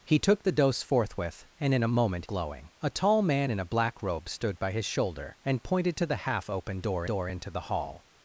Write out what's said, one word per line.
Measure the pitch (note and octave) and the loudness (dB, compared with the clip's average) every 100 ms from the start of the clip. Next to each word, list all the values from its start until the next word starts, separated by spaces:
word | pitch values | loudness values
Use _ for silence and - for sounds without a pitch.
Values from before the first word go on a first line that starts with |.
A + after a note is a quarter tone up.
He | - D#3 | 2 2
took | - G3+ | 4 2
the | G3 | 2
dose | C#3 C#3 - | 4 4 2
forthwith, | - C3 G#2 - E2+ - - - | 2 2 2 -2 -4 -6 -20 -4
and | C#3+ | 2
in | C3 | 2
a | A#2 A#2+ | 4 4
moment | A2+ F2+ | 2 0
glowing. | F2 G2 D#2 C#2 D2 _ | -2 -4 -4 -6 -14 _
A | D3+ | -6
tall | - G3 G#3+ | 0 4 4
man | F#3+ C#3 C3+ | 4 2 0
in | G2+ | -2
a | F2+ | 0
black | A2+ A2+ - | 0 0 -2
robe | G2 E2 E2+ | -4 -2 -6
stood | - A2+ F#2 | -4 -4 -2
by | F#2+ | -2
his | G#2 | -2
shoulder, | G#2 - G#2 D2 C#2+ - | -2 -2 -2 -2 -12 -8
and | - C3 | -4 -4
pointed | - F#3 F3 E3 | 0 0 0 -2
to | D#3+ | -2
the | A#2+ | -2
half | - A2 - | -2 -4 -2
open | G2 - F#2+ | -6 -4 -4
door | G#2 F2+ | -2 -2
door | E2+ G2 F2+ | 0 -2 -2
into | F2+ - | -6 -6
the | F2 - | -8 -4
hall. | F#2 C#2+ - _ _ | -4 -4 -10 _ _